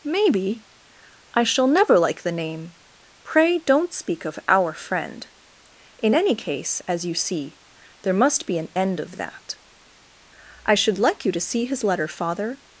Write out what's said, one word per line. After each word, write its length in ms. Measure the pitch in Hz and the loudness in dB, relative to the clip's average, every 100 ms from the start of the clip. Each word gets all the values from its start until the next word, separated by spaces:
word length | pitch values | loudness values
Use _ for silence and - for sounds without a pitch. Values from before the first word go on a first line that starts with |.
"Maybe; 600 | 294 370 427 202 190 226 - - - - - - - | -2 2 2 2 -2 -6 -10 -20 -20 -20 -20 -20 -4
I 100 | - | 0
shall 240 | 233 - 262 | 0 2 4
never 320 | 320 415 190 | 4 6 6
like 220 | 160 - | 4 0
the 100 | 175 | -4
name. 420 | 170 160 160 165 - - - - - | -4 -6 -8 -12 -18 -20 -20 -20 -20
Pray 360 | - 311 330 349 | -2 2 2 2
don't 340 | 302 277 349 | 2 2 2
speak 320 | - - 165 | -4 -4 -4
of 140 | 160 - - | -6 -6 2
'our 260 | 190 170 | 2 2
friend.' 540 | 156 - 180 - - - - - - - - - - | -4 -6 -4 -4 -12 -18 -20 -20 -20 -20 -20 -20 -2
In 160 | 220 | 2
any 200 | 269 392 | 2 2
case, 460 | 220 - 139 160 - - | 0 -2 -6 -4 -6 -4
as 180 | 175 | -4
you 80 | 175 | -2
see, 460 | 170 - 175 143 - - - - - | -4 -2 -4 -6 -14 -20 -20 -20 -8
there 120 | 190 | -2
must 320 | 185 277 - | 2 4 2
be 120 | - 170 | -2 -4
an 120 | 160 | -2
end 240 | 185 190 175 | -2 -2 -2
of 180 | 151 180 | -6 -8
that." 400 | 82 - - - - - - - - - - - - - | -10 -12 -18 -18 -18 -20 -20 -20 -20 -20 -20 -20 -20 -6
"I 100 | - | 0
should 220 | 208 - 185 | 2 2 2
like 280 | 247 - | 0 0
you 60 | - | -4
to 80 | 175 | -2
see 260 | - 233 | -2 -2
his 180 | 247 262 | -2 -2
letter, 240 | 208 175 156 | 0 0 -4
father. 540 | - 170 175 214 269 - - | -4 -4 -4 -6 -8 -16 -20